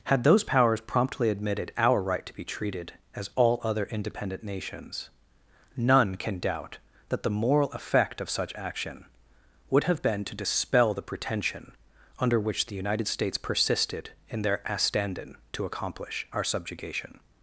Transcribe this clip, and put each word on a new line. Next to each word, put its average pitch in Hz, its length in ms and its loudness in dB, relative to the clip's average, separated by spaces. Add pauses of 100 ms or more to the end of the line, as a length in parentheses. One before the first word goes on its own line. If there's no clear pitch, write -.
Had 131 180 4
those 175 200 8
powers 120 380 4
promptly 127 480 2
admitted 104 480 -2
our 113 240 4
right 92 240 -2
to - 80 -14
be 92 100 -10
treated 92 500 -6 (220)
as 104 200 -8
all 120 280 6
other 107 280 0
independent 101 520 -4
nations, - 680 -8 (640)
none 120 380 4
can 95 240 -4
doubt 85 400 -4 (300)
that 123 120 -2
the - 80 -2
moral 131 420 2
effect - 480 0
of 95 100 -6
such - 260 -4
action 90 500 -8 (640)
would 139 160 4
have 170 160 0
been 104 240 0
to - 100 -10
dispel 107 580 2
the 98 80 -4
pretension - 720 -6 (460)
under 120 200 4
which 104 260 -2
the 101 100 -10
United 104 320 -2
States - 300 -2
persisted - 760 -2 (180)
in 110 120 -4
their 101 240 0
astandin 101 680 -2 (180)
to 101 120 -2
accomplish - 680 -6
our 101 120 -2
subjugation. - 760 -6 (220)